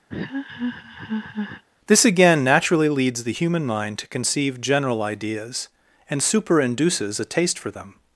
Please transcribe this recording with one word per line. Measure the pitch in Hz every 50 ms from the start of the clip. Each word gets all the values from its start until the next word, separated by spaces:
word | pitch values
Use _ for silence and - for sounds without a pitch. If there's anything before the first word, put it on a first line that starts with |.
| _ _ - - - - 269 277 277 - - - 240 247 - - - - - - - - 220 214 - - - 214 208 - - - _ _ _ _ _
This | - 214 - -
again | 240 185 175 180 175 165 151 127
naturally | 127 143 156 - - 180 156 156 151
leads | 147 135 131 127 120 120 117
the | 120
human | 107 - 170 170 170 165 151
mind | 123 110 107 104 104 107
to | - -
conceive | _ - 127 120 - - 147 143 139 127 123
general | 117 123 139 147 139 131 120 110
ideas, | 107 104 107 104 107 107 110 107 107 120 131 - - - _ _ _ _ _ _ _ -
and | 151 143
superinduces | - - - 220 208 - 175 156 135 123 120 117 151 175 170 - 107 101 104 -
a | 110
taste | - - 165 175 175 -
for | - - 104
them. | 101 98 - 98 - _ _ _ _